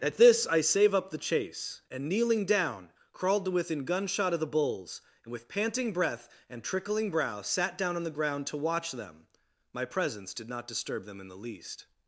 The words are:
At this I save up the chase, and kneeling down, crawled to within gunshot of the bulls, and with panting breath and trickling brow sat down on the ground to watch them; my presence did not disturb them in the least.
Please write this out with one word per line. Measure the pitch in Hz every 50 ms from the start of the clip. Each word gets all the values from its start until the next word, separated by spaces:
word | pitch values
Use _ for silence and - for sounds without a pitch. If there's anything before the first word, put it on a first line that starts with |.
At | 139 147 -
this | - 233 247 220 - -
I | - 160 165
save | 151 - - 196 208 202 190
up | 190 185 -
the | - -
chase, | - - 175 147 110 85 - - - - - - _ _
and | 127 131 139
kneeling | 156 185 220 233 233 226 220 202
down, | 165 208 196 170 143 110 95 92 82 _ _ _ _
crawled | _ - 185 185 202 208 180
to | 190
within | 180 180 165 - 160 147 131
gunshot | 135 175 190 202 185 - - 196 180 175
of | 156
the | 156
bulls, | 139 127 156 147 131 113 98 90 - - - _ _ _ _ _
and | 117 120
with | 113 - _
panting | - 202 214 226 226 254 254 226 170
breath | 180 175 147 120 113 - - - - _ _
and | 123 117 107
trickling | - 185 185 185 202 208 214 220 202
brow | 160 160 139 120 107 104
sat | 104 - - 190 175 190 175
down | 170 190 180 175
on | 175 170
the | 165
ground | 147 147 151 147 143 143 143
to | - -
watch | 147 143 160 165 170 165 - -
them; | 123 104 87 78 78 80 _ _ _ _ _ _ _ _ _ -
my | 120 127
presence | 127 - 190 180 147 110 104 98 - -
did | - 113 117
not | 123 120 117 -
disturb | 113 - - - 127 110 95
them | 104 101 98
in | 95
the | 95 90
least. | 95 110 120 107 90 - - - - - _ _ _ _